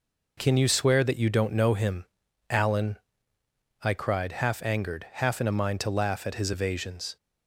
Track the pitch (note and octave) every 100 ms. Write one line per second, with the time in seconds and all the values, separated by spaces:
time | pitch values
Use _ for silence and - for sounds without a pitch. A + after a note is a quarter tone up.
0 | _ _ _ - C#3 C3 C3 - C3+ C3
1 | C3 - A2 A2 G#2+ A2 A2+ G#2 G#2+ F2+
2 | - _ _ _ _ A2+ G#2+ G#2 G#2 G#2
3 | _ _ _ _ _ _ _ _ A2 G2+
4 | - F#2+ F#2 - B2 A2+ A2+ G#2+ F#2 D#2+
5 | - - C3 - A2+ G#2 G2+ G2+ A2 G2+
6 | G#2 F#2+ G2+ F#2+ G2 F#2+ F#2+ F2+ F#2+ F2+
7 | - - _ _